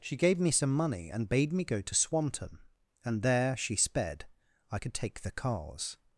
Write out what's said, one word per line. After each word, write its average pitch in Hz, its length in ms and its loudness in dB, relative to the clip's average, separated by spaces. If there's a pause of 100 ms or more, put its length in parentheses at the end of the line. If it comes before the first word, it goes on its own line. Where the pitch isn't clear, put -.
She - 160 -8
gave 175 220 4
me 175 120 4
some 135 220 4
money, 131 360 0
and 107 200 -4
bade 143 240 4
me 185 100 0
go 113 180 0
to - 140 -8
Swanton, - 640 0 (440)
and 113 180 -2
there, 127 340 4
she - 200 -4
sped, 85 500 -2 (460)
I 104 80 -2
could 120 180 -6
take - 280 -4
the 95 100 -8
cars. 76 680 -6 (220)